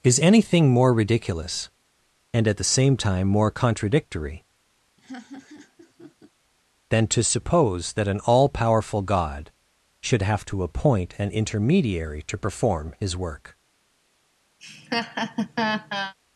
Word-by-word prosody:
Is 125 0 +6
anything 175 - +6
more 125 +1 +5
ridiculous 110 -7 -2 0.6
and 115 -2 +1
at 105 -2 +1
the 95 - -7
same 130 +4 +4
time 95 -3 -1
more 105 +2 +3
contradictory, 120 +6 -2 2.5
than 110 -1 +3
to 120 0 +1
suppose 100 - +1
that 110 -1 -2
an 100 +1 -2
all 125 +4 +5
powerful 110 -4 0
god 85 -7 -3 0.5
should - - 0
have 100 0 -2
to 95 -3 -6
appoint 95 - -1
an 100 0 -3
intermediary 105 - -1
to - - -8
perform 80 0 -3
his 95 -4 -4
work? 90 -4 -11
105 Hz, 105 wpm, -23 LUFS, 95-125 Hz, 2.5 s, Is